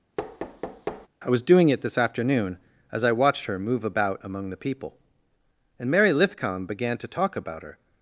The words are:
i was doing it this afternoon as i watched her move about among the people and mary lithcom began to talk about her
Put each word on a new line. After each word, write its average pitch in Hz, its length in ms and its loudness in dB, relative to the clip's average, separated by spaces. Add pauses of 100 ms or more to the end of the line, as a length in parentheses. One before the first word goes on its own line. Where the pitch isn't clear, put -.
(1200)
i 127 60 -2
was 123 120 2
doing 180 260 8
it 127 140 2
this 120 160 -2
afternoon 117 600 0 (320)
as 113 140 -2
i 120 80 4
watched 135 320 2
her 101 120 -4
move 107 280 -4
about 98 380 -2
among 98 260 -8
the 92 80 -8
people 131 400 -8 (840)
and 123 100 -6
mary 190 220 4
lithcom 131 560 0
began 117 320 -4
to - 80 -10
talk 185 300 -4
about 80 260 -8
her 73 160 -18 (220)